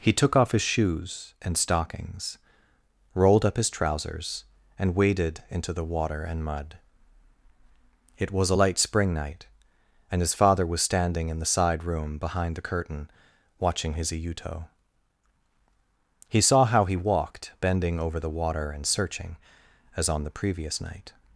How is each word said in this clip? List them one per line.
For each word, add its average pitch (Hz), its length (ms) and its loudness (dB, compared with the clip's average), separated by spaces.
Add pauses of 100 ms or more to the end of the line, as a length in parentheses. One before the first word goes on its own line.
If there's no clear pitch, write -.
He 110 120 4
took - 220 2
off 127 160 6
his 113 120 2
shoes 90 800 -2
and 87 120 -4
stockings, - 840 -4 (720)
rolled 98 320 6
up 101 100 0
his 113 140 0
trousers, 80 760 -4 (340)
and 95 160 0
waded 92 520 2
into 85 260 -6
the 82 100 -4
water 80 400 -4
and 82 200 -6
mud. 76 340 -8 (1400)
It 95 140 -4
was 95 180 2
a 92 60 4
light 95 260 4
spring 98 340 2
night, 76 360 -6 (640)
and 90 100 2
his 85 140 0
father 95 320 4
was 82 160 -2
standing 85 480 0
in 80 80 -6
the 80 120 -4
side 85 320 0
room 78 360 -4
behind 82 380 -4
the - 120 -10
curtain, 76 400 -6 (500)
watching 82 360 -2
his 82 180 -4
iuto. 82 560 -8 (1600)
He 107 140 4
saw 131 220 6
how 110 200 4
he 95 120 0
walked 90 640 -2
bending 90 380 2
over 82 220 -2
the 80 160 -6
water 80 320 -2
and 73 160 -10
searching 85 520 -4 (600)
as 82 140 0
on 76 140 -2
the 76 120 -10
previous 85 420 -4
night. 85 340 -14 (240)